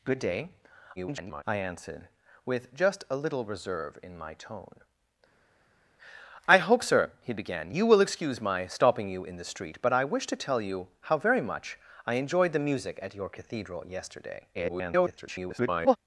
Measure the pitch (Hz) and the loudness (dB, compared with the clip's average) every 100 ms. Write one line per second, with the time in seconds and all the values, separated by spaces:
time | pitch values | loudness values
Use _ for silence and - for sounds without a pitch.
0 | - 131 107 92 165 _ _ - - - | -2 -2 -2 -4 -6 _ _ -20 -16 -10
1 | 180 143 101 73 - 104 95 85 - 78 | -8 -8 -10 -8 -4 -2 -2 -8 -10 -12
2 | 87 _ _ - - 123 123 135 190 190 | -14 _ _ -12 -4 -4 -4 2 2 2
3 | - 135 151 139 104 101 101 87 73 - | -4 -2 -2 -4 -4 -6 -4 -4 -6 -10
4 | 90 87 80 80 - 107 - - _ _ | -16 -12 -12 -12 -14 -14 -14 -20 _ _
5 | _ _ _ _ _ _ _ _ _ _ | _ _ _ _ _ _ _ _ _ _
6 | - - - - - 185 170 240 - 123 | -20 -20 -20 -8 8 8 8 4 6 4
7 | 80 - - 107 95 87 80 143 226 208 | 4 -2 -6 -6 -4 -6 -4 0 6 8
8 | 196 - 156 117 107 92 92 - 127 117 | 8 2 -2 0 0 0 -2 4 4 4
9 | 98 92 90 90 87 - 82 - 123 123 | -4 -6 -8 -10 -12 -10 -10 -2 0 2
10 | 139 247 - - - 123 98 95 92 _ | 0 -2 -4 -6 -2 -2 -2 -6 -8 _
11 | - 156 214 247 117 76 - - - - | -2 0 2 2 0 -6 -8 -16 -18 -10
12 | - 123 139 180 180 151 147 135 95 - | -4 -2 0 2 2 2 0 0 -4 -8
13 | 98 98 92 - - 113 92 87 - 92 | -10 -6 -8 -8 -8 -8 -6 -10 -8 -10
14 | - - - 50 - 98 87 87 90 85 | -10 -12 -12 -12 -10 -4 -4 -2 0 2
15 | - - - - 90 - 120 85 85 - | 2 -2 -12 -8 -8 -2 0 4 4 4